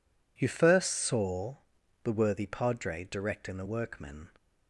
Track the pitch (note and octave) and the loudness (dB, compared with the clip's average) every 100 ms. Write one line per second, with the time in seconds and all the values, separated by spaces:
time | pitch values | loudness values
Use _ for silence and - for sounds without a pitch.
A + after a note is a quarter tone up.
0 | _ _ _ _ B2+ - E3 F#3 - - | _ _ _ _ -2 4 6 6 4 -4
1 | - A#2+ F#2+ F2+ G#2+ C#3 _ _ _ _ | 0 0 0 -2 -6 -10 _ _ _ _
2 | A#2+ G#2+ G#2+ G2+ G2 - B2 A#2+ F#2+ E2 | -2 4 4 2 -4 -2 -2 0 -4 -6
3 | F2+ G2+ G2+ - - F#2+ F#2+ A2+ A#2 - | -6 -4 -4 -6 -8 -8 -6 -4 -6 -8
4 | D2 D2 - _ _ _ | -14 -14 -18 _ _ _